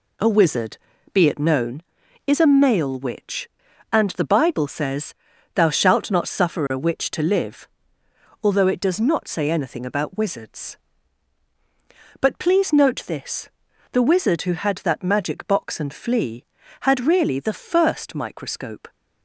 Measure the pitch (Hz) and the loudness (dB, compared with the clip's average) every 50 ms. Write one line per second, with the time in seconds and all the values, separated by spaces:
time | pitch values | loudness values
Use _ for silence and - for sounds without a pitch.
0 | _ _ _ _ 190 226 208 214 190 160 - 123 113 110 - _ _ _ _ _ | _ _ _ _ 0 2 4 4 4 4 2 -4 -6 -6 -10 _ _ _ _ _
1 | _ - _ 196 175 147 - - 147 165 156 131 117 120 123 156 _ _ _ _ | _ -2 _ 4 4 4 2 2 0 2 2 2 0 -4 -6 -10 _ _ _ _
2 | _ _ _ _ _ - 285 - 330 294 277 277 277 269 226 180 147 135 131 127 | _ _ _ _ _ -2 2 4 4 4 6 6 4 4 2 2 0 -2 -4 -4
3 | 135 127 110 - _ - - - - _ _ _ _ _ _ _ _ _ - 220 | -4 -6 -6 -6 _ -12 -12 -10 -12 _ _ _ _ _ _ _ _ _ 0 2
4 | 214 196 - - 165 - 196 226 302 349 311 170 147 139 - - 151 135 135 147 | 2 0 0 -4 0 2 2 4 4 2 0 0 -4 -4 -4 -6 -4 -4 -4 -6
5 | - - - _ _ _ _ _ _ _ _ - 170 160 147 - - 185 202 226 | -8 -10 -16 _ _ _ _ _ _ _ _ 0 0 2 0 2 2 2 2 2
6 | - - 196 180 - - - - 180 165 - 180 147 131 135 131 147 165 165 - | 0 -2 -2 -2 -2 -4 -2 -2 -2 -2 -2 -4 -4 -4 -4 -2 -2 -4 -4 -4
7 | - - - - 151 170 202 180 113 107 113 - - _ _ _ _ _ _ _ | -8 -8 -6 -4 -2 0 0 0 -2 -4 -10 -16 -20 _ _ _ _ _ _ _
8 | _ _ _ _ _ _ _ _ - 208 185 202 190 185 185 175 - 190 175 208 | _ _ _ _ _ _ _ _ -2 0 2 4 2 2 0 0 -2 -2 0 0
9 | 220 262 320 - _ - - 165 147 147 165 160 135 123 - 120 123 127 - 143 | 0 0 0 0 _ -6 -6 -4 -2 0 0 -2 -2 -4 -8 -8 -8 -4 -4 -4
10 | 151 - - - 220 185 - 120 110 - _ - - - - _ _ _ _ _ | -4 -4 -4 -4 -4 -4 -4 -12 -14 -16 _ -18 -16 -16 -18 _ _ _ _ _
11 | _ _ _ _ _ _ _ _ _ _ _ _ _ _ _ _ _ _ - - | _ _ _ _ _ _ _ _ _ _ _ _ _ _ _ _ _ _ -20 -20
12 | - - - - - 277 277 _ - 349 370 392 392 - - 285 285 269 - - | -20 -20 -8 0 0 0 0 _ 0 2 2 2 2 4 4 4 4 4 2 -2
13 | - - 170 143 - - - - - - _ _ _ _ _ _ _ _ - 247 | -6 -6 -8 -8 -6 -10 -12 -12 -12 -16 _ _ _ _ _ _ _ _ 0 2
14 | 247 247 339 370 - 220 170 165 - 180 175 165 - 208 196 - _ 180 156 - | 2 4 2 2 2 0 -2 0 -2 -4 -4 -2 -2 -4 -4 -2 _ -2 -2 0
15 | - 180 202 214 185 - 151 - - - 202 - _ - - - 156 139 - - | 0 0 0 0 -2 -4 -8 -8 -2 0 0 0 _ -6 -6 -6 -6 -6 -6 -8
16 | - 233 247 240 160 117 113 120 _ _ _ _ _ - - _ - 269 277 262 | -4 -2 0 0 0 -2 -6 -10 _ _ _ _ _ -20 -20 _ 0 0 0 2
17 | 240 277 349 381 311 165 131 139 - 220 - - - - - 339 330 220 - - | 2 2 2 2 2 0 -2 -2 -4 -4 -6 -6 -8 0 2 2 2 2 0 -2
18 | - - - 151 123 113 - - - - - - - 113 110 - - - _ _ | -10 -10 -8 -6 -6 -6 -8 -12 -12 -12 -10 -10 -10 -12 -12 -12 -16 -20 _ _
19 | _ _ _ _ | _ _ _ _